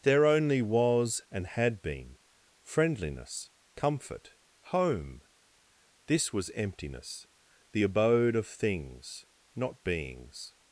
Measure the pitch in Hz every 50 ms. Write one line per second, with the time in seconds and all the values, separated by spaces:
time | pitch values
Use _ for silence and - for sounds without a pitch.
0 | - 139 135 143 151 151 151 156 156 147 139 131 117 104 110 117 120 120 120 120
1 | 120 117 - - - _ - 98 87 87 - 117 117 120 117 98 - 78 71 65
2 | 64 64 65 _ _ _ _ _ _ _ _ _ _ - - 156 160 165 156 110
3 | 87 76 69 64 60 - - - - - _ _ _ _ _ - - 147 147 135
4 | - - - - - - - _ _ _ _ _ _ - - 185 185 175 127 87
5 | 73 67 64 64 _ _ _ _ _ _ _ _ _ _ _ _ _ _ _ _
6 | _ - 147 160 - - - 101 90 - - 117 107 98 90 - - 73 65 62
7 | - - - - - _ _ _ _ _ _ _ _ _ - 107 101 98 95 107
8 | 110 113 120 120 120 120 117 113 104 - - - - 107 98 82 71 65 62 62
9 | - - - - - _ _ _ _ _ _ 117 127 - - _ _ 92 87 82
10 | 73 64 62 64 62 64 - - - - _ _ _ _